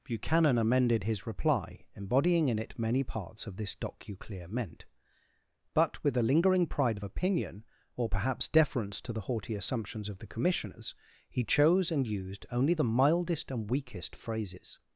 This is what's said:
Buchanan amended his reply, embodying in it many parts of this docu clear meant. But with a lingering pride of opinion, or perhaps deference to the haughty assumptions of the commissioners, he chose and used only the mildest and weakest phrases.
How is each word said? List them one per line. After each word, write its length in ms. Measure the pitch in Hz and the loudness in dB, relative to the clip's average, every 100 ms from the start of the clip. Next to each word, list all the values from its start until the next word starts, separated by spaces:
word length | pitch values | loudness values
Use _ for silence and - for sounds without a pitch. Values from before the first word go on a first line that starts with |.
Buchanan 540 | - 113 - 165 160 120 | -4 -4 2 4 4 4
amended 460 | 113 127 123 117 | 2 2 2 2
his 240 | 95 110 - | 0 -2 -4
reply, 600 | - 156 120 85 - - | -2 0 0 -2 -12 -14
embodying 560 | - 98 127 170 170 147 | -12 0 2 4 2 2
in 80 | 110 | 0
it 220 | 110 - | -4 -4
many 240 | 113 127 | 0 0
parts 420 | 131 113 87 101 | 0 -4 -6 -8
of 120 | - 95 | -8 -6
this 180 | 104 | -6
docu 420 | - 113 - - 95 | -4 -8 -8 -12 -10
clear 300 | - 92 87 | -8 -8 -4
meant. 380 | 117 92 - - _ _ _ _ _ _ _ _ | -4 -4 -8 -20 _ _ _ _ _ _ _ _
But 300 | - 160 - | 2 2 0
with 140 | 147 120 | 0 2
a 60 | |
lingering 440 | 117 147 185 185 170 | 4 4 4 2 2
pride 300 | - 127 104 | 2 0 0
of 80 | |
opinion, 640 | 98 - 185 180 92 92 - _ _ | -4 0 2 2 -2 -8 -16 _ _
or 140 | - 117 | -4 2
perhaps 400 | 101 120 127 - | 2 2 -2 2
deference 540 | 160 151 131 101 - | 4 4 0 -4 -6
to 100 | - | -4
the 100 | 110 | -4
haughty 340 | 101 117 - | -2 -4 -2
assumptions 540 | 104 - 123 107 113 104 | -2 0 -2 -4 -6 -6
of 100 | 95 | -8
the 80 | 101 | -8
commissioners, 680 | - 151 113 104 - - - _ _ _ | -2 0 0 -6 -8 -10 -10 _ _ _
he 140 | - | -4
chose 480 | 117 - 151 185 180 | 0 4 6 4 2
and 160 | 151 120 | 0 0
used 380 | 104 92 95 - | -2 -4 -10 -4
only 240 | 123 143 | 0 2
the 100 | 160 | 2
mildest 680 | 123 117 139 170 170 160 - | 2 4 4 4 0 -4 -2
and 200 | 127 104 | -4 -2
weakest 440 | 139 - - - | -2 -2 -10 -10
phrases. 640 | - - 113 98 90 - - _ | -10 -4 -2 -4 -6 -12 -16 _